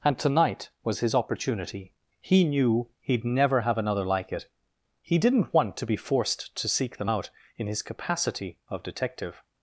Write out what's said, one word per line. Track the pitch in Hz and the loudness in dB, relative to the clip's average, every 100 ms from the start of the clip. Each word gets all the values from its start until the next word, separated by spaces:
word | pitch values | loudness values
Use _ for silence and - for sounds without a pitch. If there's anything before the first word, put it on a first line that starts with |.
And | 147 - | 2 2
tonight | 139 143 156 - - _ | 2 4 2 0 -12 _
was | 117 104 | -4 0
his | 113 | 2
opportunity. | 127 - 110 - 107 87 98 92 _ _ _ | 0 0 -4 -2 -4 -6 -10 -12 _ _ _
He | - 190 | 4 4
knew | 165 143 123 113 120 _ | 6 4 4 2 0 _
he'd | - 123 | -2 -2
never | 117 127 139 127 | 0 2 2 2
have | 110 113 | 2 0
another | 107 101 | 0 0
like | 92 95 92 | 0 -2 -2
it. | 87 - _ _ _ _ _ | -8 -8 _ _ _ _ _
He | - 170 | -2 2
didn't | 226 254 156 | 4 2 2
want | 165 113 - | 2 2 -4
to | |
be | 113 | -4
forced | 107 - 131 110 - - | -4 0 0 0 -4 -8
to | - 107 | -8 -4
seek | - 127 - | -2 -4 -4
them | 101 | -2
out | 107 - _ - - | -2 -4 _ -20 -8
in | 104 | -4
his | 107 | -4
capacity | - - - 175 - - 95 - _ | -8 -10 -6 -2 -2 -4 -10 -10 _
of | 95 | -8
detective. | 95 - 127 - 90 - _ _ | -8 -6 -6 -4 -10 -10 _ _